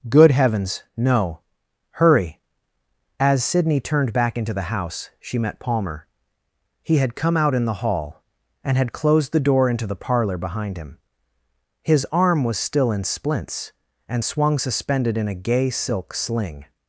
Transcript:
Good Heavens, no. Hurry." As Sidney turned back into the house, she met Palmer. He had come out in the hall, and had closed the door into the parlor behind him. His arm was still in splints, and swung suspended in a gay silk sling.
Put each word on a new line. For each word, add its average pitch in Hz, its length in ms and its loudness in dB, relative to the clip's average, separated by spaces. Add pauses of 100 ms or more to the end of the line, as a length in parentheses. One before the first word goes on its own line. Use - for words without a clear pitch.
Good 147 220 10
Heavens, 110 500 0 (160)
no. 113 440 0 (500)
Hurry." 120 500 2 (760)
As 139 240 2
Sidney 160 360 0
turned 139 340 -2
back 120 260 -2
into 113 160 -4
the 92 180 -6
house, 92 380 -6 (100)
she - 180 -6
met 113 220 -4
Palmer. 98 480 -4 (760)
He 160 140 0
had 131 240 -2
come 170 160 0
out 151 180 2
in 120 120 0
the 110 180 -4
hall, 80 380 -4 (420)
and 135 140 0
had 127 160 -2
closed 151 400 2
the 151 100 2
door 131 240 4
into 117 180 -2
the 98 120 -4
parlor 110 400 0
behind 92 400 -6
him. 73 220 -12 (840)
His 151 320 2
arm 170 320 2
was 113 120 -2
still 131 340 0
in 98 120 -2
splints, - 680 -6 (340)
and 117 160 -2
swung 147 380 0
suspended 127 600 -2
in 107 120 -2
a 92 120 -6
gay 127 300 0
silk 107 420 -6
sling. 90 520 -6 (240)